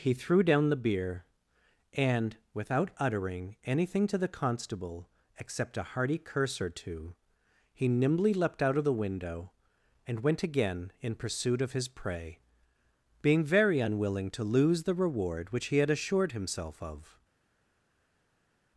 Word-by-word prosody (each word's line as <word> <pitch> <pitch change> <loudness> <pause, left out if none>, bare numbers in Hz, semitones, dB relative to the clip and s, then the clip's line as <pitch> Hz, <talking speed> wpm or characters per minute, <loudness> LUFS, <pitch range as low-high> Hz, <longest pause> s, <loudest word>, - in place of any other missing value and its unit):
He 130 -3 +2
threw 175 +9 +4
down 150 -5 +5
the 145 -3 0
beer, 90 -5 -2 0.7
and, 120 -5 +1 0.2
without 155 - 0
uttering 95 -6 -3
anything 180 +10 +1
to 200 0 -1
the 185 -1 0
constable 115 - -5 0.3
except - - -6
a - - -6
hearty 130 +5 0
curse 135 -4 -2
or 90 -3 -3
two, 85 -1 -11 0.6
he 130 - -1
nimbly 150 +12 +4
leapt 165 -6 0
out 135 +1 +3
of 150 - +3
the 140 -6 +2
window, 90 -3 -5 0.6
and 115 -3 -5
went 155 +1 +2
again 95 - -1
in 120 -3 -4
pursuit 125 +3 -1
of 135 0 -2
his 130 -2 -1
prey, 85 -9 -9 0.8
being 155 +2 +5
very 190 0 +5
unwilling 105 -4 -1
to 100 - -5
lose 145 +10 +4
the 185 +2 0
reward 95 - -2
which 120 0 -2
he 145 - +1
had 145 +1 +5
assured 190 +5 +1
himself 95 -7 -6
of. 80 -1 -13
125 Hz, 145 wpm, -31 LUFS, 95-150 Hz, 0.8 s, down